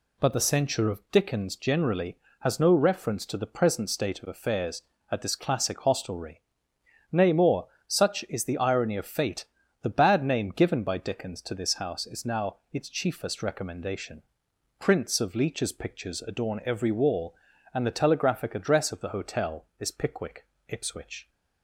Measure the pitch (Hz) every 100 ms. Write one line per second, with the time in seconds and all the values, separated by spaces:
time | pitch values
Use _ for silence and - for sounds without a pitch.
0 | _ _ 139 120 - 143 143 - 107 98
1 | _ 202 196 107 95 - - 151 147 92
2 | 87 - _ _ 131 - 160 175 160 185
3 | - 101 - 104 107 - 175 - 101 -
4 | 101 95 98 87 - 104 87 - _ _
5 | _ 107 101 - - 131 - - 135 131
6 | - 87 80 - _ _ _ _ _ _
7 | _ 165 185 165 175 98 - _ _ -
8 | 202 - - 127 - 123 123 127 113 101
9 | - - 131 - - _ _ _ 120 -
10 | 160 190 139 123 101 - 170 147 95 92
11 | - 92 92 85 - 95 87 - 92 82
12 | - - 120 113 101 - _ 139 - -
13 | 185 - 92 - 107 - 92 87 92 98
14 | - 80 _ _ _ _ _ _ - 185
15 | 113 - 104 110 147 - - - - -
16 | 95 85 - 101 113 104 123 113 117 107
17 | 143 98 85 _ _ _ _ 131 117 -
18 | 151 156 135 120 127 104 117 151 - -
19 | 95 101 - - 87 80 _ _ - -
20 | - - 80 - _ _ _ - - -
21 | - - _ _ _ _